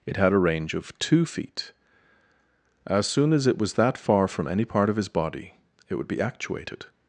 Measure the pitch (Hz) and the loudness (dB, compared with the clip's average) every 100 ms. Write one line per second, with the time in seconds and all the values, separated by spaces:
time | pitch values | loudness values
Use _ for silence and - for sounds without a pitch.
0 | - 92 95 98 87 80 80 85 - - | -6 2 4 4 2 0 -4 -8 -10 -10
1 | - 160 165 - - - - _ _ _ | 2 2 2 -4 -8 -12 -14 _ _ _
2 | _ _ _ _ _ _ _ _ - 98 | _ _ _ _ _ _ _ _ -2 -2
3 | 101 - 147 156 127 104 104 - 120 - | 0 2 2 4 2 0 -2 2 0 0
4 | - 101 95 - 73 92 113 107 104 107 | 2 2 2 -2 -4 -2 0 0 0 0
5 | 95 85 80 71 87 _ _ _ _ 98 | -2 -4 -4 -8 -16 _ _ _ _ -6
6 | - - 110 - - 90 - - - _ | -4 -4 -4 -6 -10 -8 -10 -16 -18 _